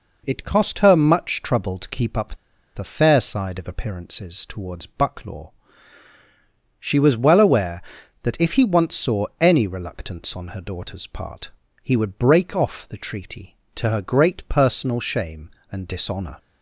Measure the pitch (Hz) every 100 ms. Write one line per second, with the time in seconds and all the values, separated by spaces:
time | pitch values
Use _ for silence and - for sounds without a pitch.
0 | _ _ - 135 - 202 - - 202 170
1 | 151 170 - - - 117 95 92 - -
2 | 117 117 - - _ _ _ - 98 -
3 | 160 143 - 104 95 90 92 - 110 90
4 | 87 - 92 85 - 110 92 87 - -
5 | 139 - 104 78 78 _ _ _ - -
6 | _ _ _ _ _ _ _ _ - 143
7 | 147 113 131 185 208 123 87 85 - -
8 | - _ - - - - 240 175 165 -
9 | - 104 101 _ 170 160 101 92 87 -
10 | - 87 - 92 90 101 92 90 90 85
11 | - - - - - _ _ _ - 123
12 | 107 - 123 165 180 196 143 - - -
13 | - 104 - - 92 _ _ - 117 107
14 | 90 127 165 - - - 131 - 127 120
15 | - 123 82 80 78 _ _ 98 90 90
16 | - 95 87 71 _ _